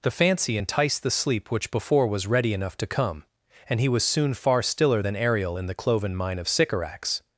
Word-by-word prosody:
The - - +1
fancy 175 - +2
enticed 135 +8 0
the 130 - -1
sleep 120 -7 0
which 110 -4 -3
before 125 +4 +2
was 100 -2 -3
ready 120 -1 +2
enough 95 -1 -5
to - - -3
come, 75 - -3 0.4
and 120 -1 0
he 135 - +3
was 120 -4 +2
soon 145 -3 +2
far 125 +3 +2
stiller 125 -9 +2
than 100 0 -3
Ariel 100 -7 0
in 90 0 -6
the 95 - -6
cloven 105 -6 -1
mine 95 0 -4
of 85 - -7
Sycorax. - - 0
115 Hz, 210 wpm, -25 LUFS, 95-130 Hz, 0.4 s, he